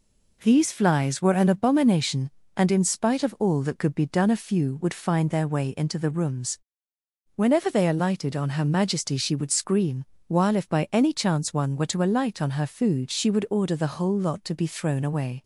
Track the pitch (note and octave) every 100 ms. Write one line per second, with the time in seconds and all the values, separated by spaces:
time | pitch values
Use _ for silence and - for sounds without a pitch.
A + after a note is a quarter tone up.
0 | _ _ _ _ A3 C4 D#4+ - G3 D3+
1 | C#3 C3+ F#3 F#3 F#3+ F#3+ A#3+ C#4 C4 F3
2 | - C3+ C3+ - - - F#3 F#3+ F#3 -
3 | A3 C4 C4 - G#3 D3 C#3+ - D#3+ C#3+
4 | D3+ F3+ G3 A3+ - F#3+ C3+ C#3 F3 -
5 | - E3 D#3 D#3+ D#3 D3 C3+ - D#3 E3
6 | D#3 D#3+ D#3+ B2+ B2 - _ _ _ _
7 | _ _ _ - A3 D#4 F#4+ A3 F3 D#3+
8 | F#3 F#3+ C#3+ C#3+ C#3 C#3+ D3 F3 G3 E3
9 | - C3+ - C#3+ C#3+ - - G3 F3 C3
10 | C3+ - _ F3 G3 G#3+ - D#3+ D#3 G#3+
11 | D4 - G3+ D3+ D#3 D3+ C#3 C#3 D#3 F3+
12 | F3+ A#3 C4 - C#3+ C3+ D3 - A#3+ C#3
13 | B2+ - A3 G#3 G3+ G#3 F#3+ D#3+ D#3 D#3
14 | F3+ G3+ F3+ D3 - D#3+ E3 - E3 C3+
15 | C#3+ D3+ C3 B2+